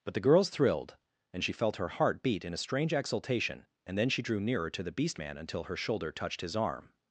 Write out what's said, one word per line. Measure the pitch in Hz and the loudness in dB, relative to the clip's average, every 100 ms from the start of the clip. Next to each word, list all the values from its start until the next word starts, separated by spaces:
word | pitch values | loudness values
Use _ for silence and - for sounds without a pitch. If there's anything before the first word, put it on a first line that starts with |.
But | - | -2
the | 101 | 2
girls | 113 170 196 | 8 8 6
thrilled | - 127 78 64 - _ _ _ | 4 4 4 -4 -16 _ _ _
and | 90 | -4
she | - | -4
felt | - 110 104 | 0 0 0
her | 87 | -4
heart | - 143 82 | 2 2 2
beat | 135 95 | 0 0
in | 87 | -4
a | 85 | -6
strange | - 131 156 | -2 0 0
exultation, | 147 - 110 - 120 - 62 - _ | 0 -2 -4 0 0 0 -6 -16 _
and | - 98 | -4 0
then | 127 | 2
she | 135 | 0
drew | 120 107 | 0 0
nearer | 104 123 80 | 0 0 -2
to | - | -4
the | 90 | -4
beast | 101 160 - | -2 -2 -2
man | 76 71 | -8 -8
until | 82 87 | -6 -6
her | 82 87 | -4 -4
shoulder | - 107 82 | -2 -2 -2
touched | - 85 - | -4 -6 -4
his | 87 | -4
arm. | 107 104 64 - _ _ | 0 0 -2 -12 _ _